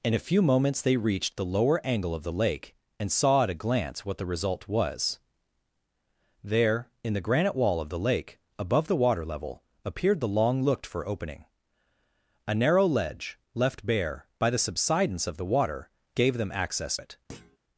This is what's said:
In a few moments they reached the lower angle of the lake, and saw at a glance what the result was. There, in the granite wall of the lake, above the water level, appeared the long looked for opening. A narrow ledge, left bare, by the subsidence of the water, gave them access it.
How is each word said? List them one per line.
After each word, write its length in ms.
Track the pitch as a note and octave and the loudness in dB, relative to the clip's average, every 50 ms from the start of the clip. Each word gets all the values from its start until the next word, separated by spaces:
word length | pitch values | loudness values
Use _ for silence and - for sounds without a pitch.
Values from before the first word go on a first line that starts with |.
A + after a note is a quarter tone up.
| - | 0
In 120 | A#2+ A2 | 0 0
a 140 | G2+ - - | 0 0 2
few 120 | E3+ G3+ | 2 4
moments 400 | F#3+ C#3+ B2+ C3 C3+ C#3 C3+ - | 4 4 4 4 4 2 0 0
they 160 | - C3 C3 | 2 2 2
reached 400 | B2 G#2 A2+ G2 F#2 - - _ | 2 2 0 0 0 -2 -6 _
the 80 | - G2 | -4 -4
lower 400 | F2+ F#2 G2 A2+ C3+ D#3+ E3+ - | 0 2 2 2 2 2 0 0
angle 300 | C3+ B2 A2 F2+ F2 E2 | -2 -2 0 0 -2 -2
of 80 | D#2+ D#2 | -2 -4
the 100 | F2 E2 | -4 -2
lake, 420 | F2+ A2+ G#2 D2+ C#2 - - _ _ _ _ _ _ | 0 0 0 0 -2 -8 -18 _ _ _ _ _ _
and 120 | G#2+ F#2+ | -4 -2
saw 320 | - - - C3+ C3+ C#3 B2 | 0 2 4 4 4 4 4
at 80 | F#2 | 2
a 40 | F2 | 0
glance 480 | D#2 - A2 B2+ A#2+ E2 C2+ C2 - - | -4 -2 0 0 0 0 -4 -8 -8 -6
what 140 | G2 F#2+ | -6 -4
the 80 | - G2 | -4 -4
result 420 | F2 F2+ E2 F#2+ G2 F#2 - - | -4 -2 -2 0 -2 -2 -4 -4
was. 520 | - G2+ A2+ G2 C#2+ C#2 - - - - - _ _ _ _ _ _ _ _ _ _ _ _ _ _ _ _ _ _ _ _ _ _ _ _ - | -2 0 0 0 0 -2 -4 -4 -4 -4 -6 _ _ _ _ _ _ _ _ _ _ _ _ _ _ _ _ _ _ _ _ _ _ _ _ -6
There, 460 | G2+ G#2+ A#2 A#2 G#2+ A2 A#2 A#2+ _ _ _ - | -2 0 2 2 2 2 0 -4 _ _ _ -4
in 100 | A2+ G#2 | -2 -2
the 80 | G2+ | -2
granite 340 | E2+ G#2+ A#2+ D3 F#3 G3+ - | 0 0 0 2 2 0 0
wall 240 | C3 B2 G#2 F2+ E2 | 2 2 2 2 0
of 100 | D#2 D2+ | -2 -4
the 100 | E2+ E2 | -4 -2
lake, 400 | F#2+ B2 B2 E2+ - - - _ _ _ _ | 0 0 0 0 -2 -8 -20 _ _ _ _
above 300 | - G2+ F2 A#2 D3 D#3+ | -8 -2 0 0 0 2
the 80 | - G3 | 0 0
water 300 | C#3 B2 B2 A2 F2 D#2+ | 2 4 2 2 0 -2
level, 380 | D#2+ D#2 D2 D2 C#2+ - - _ _ _ _ _ | -6 -6 -6 -6 -8 -10 -12 _ _ _ _ _
appeared 340 | G2+ - - - F#3+ G#3 D#3 | -10 -6 0 0 0 2 2
the 80 | B2+ | 0
long 360 | G#2 G2 G#2+ A2 A#2+ B2+ C3 C3 | 0 2 4 4 4 2 2 2
looked 240 | C#3+ C3+ - - | 0 0 0 -4
for 200 | - - E2+ D2 | -8 -6 -6 -4
opening. 380 | G2+ G#2 - E2+ D#2 C#2+ - - _ _ _ _ _ _ _ _ _ _ _ _ _ _ _ _ _ _ _ _ | -4 -4 -4 -6 -10 -10 -12 -18 _ _ _ _ _ _ _ _ _ _ _ _ _ _ _ _ _ _ _ _
A 80 | - G#2+ | -2 0
narrow 320 | A2 A#2 C#3+ F3 F#3+ G3+ | 2 4 4 4 4 4
ledge, 520 | F3+ D3 A2+ F2 D2+ - - - - - _ _ _ _ | 4 4 2 0 -2 -6 -8 -12 -12 -12 _ _ _ _
left 320 | A#2 B2 C3 - - G#2 | 0 0 0 0 -2 -2
bare, 420 | G2+ A2+ G#2 F2 D#2 C#2 C2+ - _ _ _ | 0 2 2 2 0 -4 -6 -12 _ _ _
by 100 | A2+ A#2 | 0 2
the 80 | B2 | 2
subsidence 680 | A#2 - - F2 - - - D#3 F3 G3 C3+ F#2+ E2+ - | 0 -2 -2 -2 -2 0 0 2 2 2 0 0 -4 -4
of 100 | F2+ E2 | -6 -4
the 80 | F2+ F#2 | -6 -2
water, 460 | F2+ A2 C#3 C3 E2 D2 C2 - _ _ _ _ _ _ | 0 2 2 2 0 -2 -8 -10 _ _ _ _ _ _
gave 220 | - A#2+ C3 B2 | 2 2 2 4
them 140 | A#2 G#2+ F#2 | 0 -4 -2
access 460 | E2+ G2 F2+ - - - D#2+ C#2 - | -2 -4 -4 -2 -4 -6 -4 -4 -6
it. 220 | - - _ - _ _ _ - - - _ _ _ _ _ _ | -8 -8 _ -20 _ _ _ -18 -18 -18 _ _ _ _ _ _